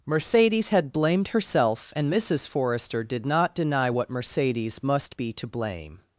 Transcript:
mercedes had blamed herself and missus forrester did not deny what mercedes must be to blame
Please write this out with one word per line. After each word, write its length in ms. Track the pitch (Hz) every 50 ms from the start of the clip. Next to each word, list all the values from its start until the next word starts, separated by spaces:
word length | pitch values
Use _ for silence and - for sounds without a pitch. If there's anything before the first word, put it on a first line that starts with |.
| _
mercedes 640 | 143 151 156 - - - 226 226 226 220 220 220 -
had 220 | 214 190 156 135
blamed 360 | - 156 156 156 175 190 196
herself 640 | - - 226 190 - - 156 123 110 110 - - - -
and 160 | 147 147 143
missus 380 | 170 226 220 - 175 139 -
forrester 560 | - - 143 131 123 120 117 - - - 113 113
did 220 | 113 127 120 110
not 280 | 139 151 165 170 165 _
deny 380 | - 165 151 143 135 127 123
what 220 | 117 123 117 -
mercedes 720 | 127 123 120 - - 160 139 131 120 117 110 113 - - -
must 340 | 139 139 139 - - -
be 160 | - 123 113
to 160 | 110 - -
blame 540 | 113 - 120 113 107 92 85 78 76 76 92 _ _ _